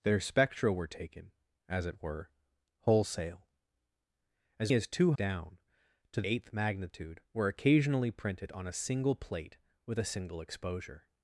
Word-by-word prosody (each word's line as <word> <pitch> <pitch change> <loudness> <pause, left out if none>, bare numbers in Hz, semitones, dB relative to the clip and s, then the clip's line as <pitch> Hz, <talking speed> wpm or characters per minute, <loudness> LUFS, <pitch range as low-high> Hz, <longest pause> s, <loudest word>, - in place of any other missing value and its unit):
Their 105 0 +5
spectra 135 +1 +4
were 90 -2 -4
taken, - - -13 0.4
as 95 0 -1
it 85 - -7
were, 80 0 -7 0.5
wholesale. 95 -5 +2 1.1
As 110 +4 +2
as 115 -5 +4
two 175 -2 +5
down 95 - -2 0.5
to - - 0
eighth 115 0 -1
magnitude 95 -6 -4
were 110 -3 +1
occasionally 140 +2 +5
printed 100 -2 -6
on 95 -1 -9
a 90 - -7
single 130 +6 +1
plate - - -9 0.3
with 115 - -4
a 115 - +1
single 90 -4 -5
exposure. 90 +2 -8
100 Hz, 140 wpm, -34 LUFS, 90-115 Hz, 1.1 s, Their